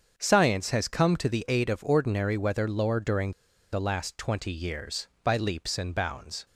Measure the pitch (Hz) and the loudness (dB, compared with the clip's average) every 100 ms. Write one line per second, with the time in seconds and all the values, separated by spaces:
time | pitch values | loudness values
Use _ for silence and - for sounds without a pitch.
0 | _ _ - 202 147 95 - 117 - - | _ _ 4 6 6 2 0 -2 -2 2
1 | 165 175 127 113 - 123 120 104 - 147 | 2 4 0 -2 0 0 0 -2 2 2
2 | 123 101 101 107 101 101 107 104 107 113 | 2 0 0 0 0 0 -2 0 0 0
3 | 107 101 98 - _ _ _ 101 98 95 | 0 0 0 -6 _ _ _ -2 0 -2
4 | - - - 104 104 82 87 76 - - | -4 -8 -4 -4 -4 -6 -6 -6 -8 -10
5 | - _ 117 117 107 107 - - 90 87 | -10 _ 0 2 0 -2 -6 -6 -4 -2
6 | 87 - - - - | -4 -6 -12 -14 -12